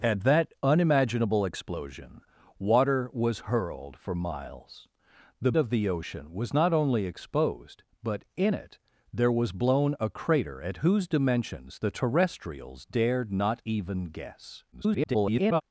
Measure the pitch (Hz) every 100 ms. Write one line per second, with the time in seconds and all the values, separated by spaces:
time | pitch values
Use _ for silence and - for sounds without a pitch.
0 | 117 104 113 156 165 _ 135 160 170 143
1 | 127 120 113 104 95 - - 85 71 67
2 | - - _ _ - _ 98 117 135 135
3 | 123 - 117 113 - 117 90 69 69 -
4 | - 87 87 73 67 67 - - - _
5 | _ - - _ 123 160 123 117 104 87
6 | 80 87 76 87 113 143 175 165 147 120
7 | 95 - - 147 147 64 62 - _ _
8 | 113 104 - - 202 180 - - _ _
9 | _ 101 120 117 117 90 123 135 143 147
10 | 107 - - 156 78 67 85 98 165 208
11 | 180 151 135 120 110 71 65 - 107 -
12 | 123 143 180 - 90 69 62 65 - 120
13 | 113 127 117 98 101 120 113 110 90 95
14 | 87 80 71 - - - _ - 208 202
15 | - 170 202 160 202 247 _